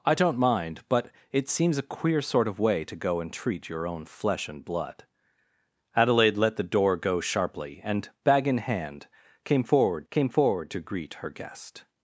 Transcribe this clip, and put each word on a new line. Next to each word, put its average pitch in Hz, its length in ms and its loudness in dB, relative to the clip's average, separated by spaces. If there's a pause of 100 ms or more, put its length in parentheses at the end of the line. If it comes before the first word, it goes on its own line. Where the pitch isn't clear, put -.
"I 151 100 4
don't 165 220 2
mind, 98 520 0
but 120 220 0 (200)
it 139 160 0
seems 165 300 0
a 135 60 -4
queer 160 380 -2
sort 120 260 2
of 101 120 -6
way 104 260 2
to - 100 -12
go 87 240 -2
and 85 120 -6
treat - 380 -4
your 82 160 -6
own 82 200 -6
flesh - 440 -4
and 73 160 -14
blood!" 80 400 -6 (920)
Adelaide 117 420 4
let 110 180 2
the 101 80 -4
door 98 340 2
go 90 220 0
sharply 82 640 -4
and, 104 260 -4 (140)
bag 139 240 4
in 127 120 0
hand, 80 480 -6 (360)
came 135 200 2
forward 101 460 2
came 139 200 0
forward 104 420 0
to 92 100 -6
greet 82 340 -8
her - 160 -10
guest. - 540 -16 (180)